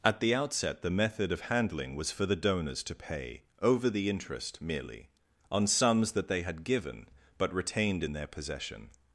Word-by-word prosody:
At 110 Hz, 0 st, +5 dB
the 115 Hz, +1 st, +4 dB
outset 140 Hz, +2 st, 0 dB
the 90 Hz, -, -1 dB
method 105 Hz, +1 st, +1 dB
of 85 Hz, -, -1 dB
handling 80 Hz, -, -1 dB
was 75 Hz, +2 st, -2 dB
for 100 Hz, -, -1 dB
the 100 Hz, +1 st, +2 dB
donors 90 Hz, -11 st, 0 dB
to -, -, -7 dB
pay 70 Hz, -7 st, -8 dB, 0.2 s
over 125 Hz, 0 st, +5 dB
the 100 Hz, -4 st, +1 dB
interest 95 Hz, -4 st, -5 dB
merely, 70 Hz, -6 st, -6 dB, 0.4 s
on 100 Hz, +1 st, +3 dB
sums 115 Hz, 0 st, +6 dB
that -, -, -1 dB
they 90 Hz, -2 st, +1 dB
had 80 Hz, -3 st, -7 dB
given 125 Hz, -1 st, -2 dB, 0.3 s
but -, -, 0 dB
retained 95 Hz, 0 st, +1 dB
in 75 Hz, -, -2 dB
their 75 Hz, 0 st, -6 dB
possession. -, -, -8 dB
100 Hz, 185 wpm, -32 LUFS, 80-110 Hz, 0.4 s, sums